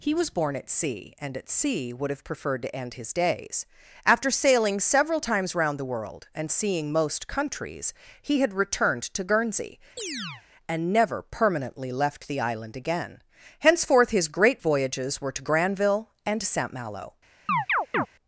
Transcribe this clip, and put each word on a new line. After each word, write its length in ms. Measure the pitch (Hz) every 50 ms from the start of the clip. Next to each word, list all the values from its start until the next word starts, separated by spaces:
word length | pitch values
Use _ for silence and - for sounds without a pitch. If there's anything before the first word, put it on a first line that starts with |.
He 140 | - 294 311
was 160 | 339 339 -
born 240 | - 180 160 147 139
at 120 | 127 -
sea, 460 | - - - - 147 117 92 - - - _
and 180 | 147 139 131
at 100 | 135 -
sea 460 | - - - - 294 254 170 127 120 120
would 160 | 123 143 139
have 140 | 143 - _
preferred 400 | - 156 - - 147 135 123 123
to 120 | - -
end 200 | 135 127 123 -
his 180 | 135 113 - -
days. 540 | 175 175 175 131 98 - - - - - _ - - - - - - -
After 280 | - 233 240 - 269
sailing 480 | 254 - - 277 262 240 220 208 196 202
several 400 | - - - 269 302 311 330 311
times 340 | - - 226 196 185 175 -
round 260 | 175 160 151 143 139
the 60 | 139
world, 420 | 127 123 113 107 95 - 80 - _ _
and 160 | 156 156 151
seeing 420 | - - 214 208 185 165 151 147
most 360 | 151 160 160 147 - - -
countries, 680 | - - 269 294 294 - - 110 73 82 76 - - - - - - - -
he 200 | _ - 294 294
had 120 | 262 220
returned 520 | 190 190 196 - - - 233 180 135 120 -
to 200 | - _ - 185
Guernsey, 560 | 180 214 220 233 226 196 - - - - _ - - - - 427 359 294 240 196 165 135 117 _ _ _ _ _
and 240 | - 165 160 165 175
never 300 | 196 226 226 170 131 95
permanently 720 | - _ - - 226 208 175 143 135 117 - - 131 127 123
left 340 | 131 143 143 - - -
the 140 | - 147 135
island 340 | 117 120 117 110 113 110 107
again. 460 | 131 127 160 165 175 123 104 - - _ _ _ _ - - - _
Henceforth 500 | - 311 349 339 - - 294 247 240 -
his 180 | 226 196 160
great 340 | 151 147 170 202 226 180 -
voyages 600 | - 160 147 139 135 131 131 139 127 139 139 -
were 100 | 143 135
to 100 | - -
Granville 680 | 139 151 151 160 175 190 202 185 202 202 202 214 226 _ _ _ _
and 180 | 208 214 220 202
Saint 300 | - - 165 131 - -
Malo. 420 | 127 120 110 101 95 104 - _ _ _ _ _ _ _ - 1077 960 807 - - - 679 _ - 392 - _ _ _ _